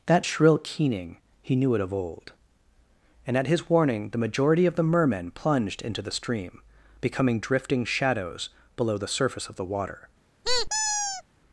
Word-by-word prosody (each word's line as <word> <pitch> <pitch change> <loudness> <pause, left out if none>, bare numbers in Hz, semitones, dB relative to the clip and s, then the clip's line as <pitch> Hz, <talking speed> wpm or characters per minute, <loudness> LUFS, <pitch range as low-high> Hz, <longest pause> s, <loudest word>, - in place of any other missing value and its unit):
That 170 +2 +5
shrill 155 -1 +5
keening 110 - -3 0.2
he 135 - 0
knew 130 -2 +3
it 105 - +1
of 95 0 -5
old. 90 -4 -7 0.9
And 125 - 0
at 130 0 +1
his 170 +1 +1
warning 135 -11 +3
the - - -7
majority 135 +10 +3
of 170 -2 +2
the 170 - +2
mermen 160 - +2
plunged 120 - -1
into - - -5
the - - -9
stream, 105 -8 -5 0.4
becoming 125 -4 +1
drifting 130 +2 0
shadows 115 -6 -1 0.3
below 110 -4 0
the 100 0 -6
surface - - -1
of - - -17
the 95 - -5
water. 100 0 -6
125 Hz, 155 wpm, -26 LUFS, 100-155 Hz, 0.9 s, That